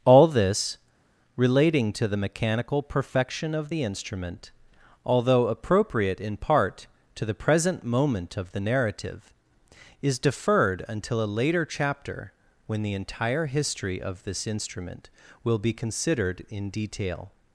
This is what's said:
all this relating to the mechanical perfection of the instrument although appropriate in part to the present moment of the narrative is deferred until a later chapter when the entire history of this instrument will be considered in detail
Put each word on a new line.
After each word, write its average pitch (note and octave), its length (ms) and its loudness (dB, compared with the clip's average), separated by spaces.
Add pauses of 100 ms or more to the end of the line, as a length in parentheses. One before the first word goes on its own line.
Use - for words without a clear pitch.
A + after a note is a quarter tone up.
all C3 220 12
this G#2+ 540 0 (560)
relating B2+ 580 4
to A2+ 140 -2
the G2 80 -2
mechanical A2 680 -2
perfection C#3+ 720 -4
of D3+ 160 -6
the D#3+ 160 -4
instrument F#2 680 -8 (540)
although B2 420 4
appropriate A2+ 720 0
in G#2 160 -6
part A#2 500 0 (280)
to A2+ 100 -6
the G#2 80 4
present E3 500 2
moment A#2+ 540 0
of F#2 160 -8
the G#2 80 -6
narrative G#2 720 -4 (720)
is C3+ 160 0
deferred C3+ 680 2
until A2 360 -4
a G#2 120 -4
later D#3 300 0
chapter G2+ 680 -6 (340)
when G#2+ 160 -4
the G#2 100 -2
entire A#2+ 540 -4
history B2+ 520 -4
of F#2 260 -10
this F#2+ 220 -8
instrument F#2 640 -8 (340)
will A#2 160 0
be A2 140 0
considered A2 760 -4
in G2+ 200 -8
detail F#2+ 640 -8 (240)